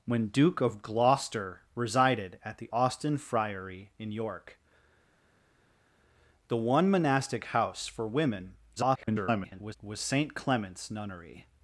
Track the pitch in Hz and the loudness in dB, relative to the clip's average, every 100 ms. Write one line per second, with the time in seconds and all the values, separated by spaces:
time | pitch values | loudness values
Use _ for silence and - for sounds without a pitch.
0 | - 120 107 127 160 180 123 104 - 110 | 0 0 2 6 4 4 0 0 -4 4
1 | 123 135 - 113 95 90 _ - 120 120 | 6 6 2 -6 -8 -12 _ -6 0 4
2 | 131 117 92 107 110 - 117 117 127 - | 4 4 -4 -12 -14 -12 -4 0 2 0
3 | 151 147 - 117 107 98 92 92 101 _ | -2 -2 0 0 0 -4 -10 -12 -16 _
4 | 110 107 110 90 - - _ _ _ _ | -8 -6 -6 -8 -16 -20 _ _ _ _
5 | _ _ _ _ _ _ _ _ _ _ | _ _ _ _ _ _ _ _ _ _
6 | _ _ _ _ _ 117 113 143 190 190 | _ _ _ _ _ -2 2 4 4 4
7 | 151 135 131 113 - 120 101 - - - | 4 2 0 -6 0 0 0 -2 -12 -6
8 | 110 127 156 98 92 - _ - 127 - | -4 0 0 -2 -10 -18 _ -2 2 2
9 | - 107 101 110 90 92 104 - 104 104 | 0 -2 0 -2 -2 -12 -12 -12 -12 -8
10 | - 135 151 - - 127 98 87 - 107 | -2 0 -2 -4 0 0 -2 -10 -10 -8
11 | 104 90 82 64 - _ | -8 -10 -14 -18 -20 _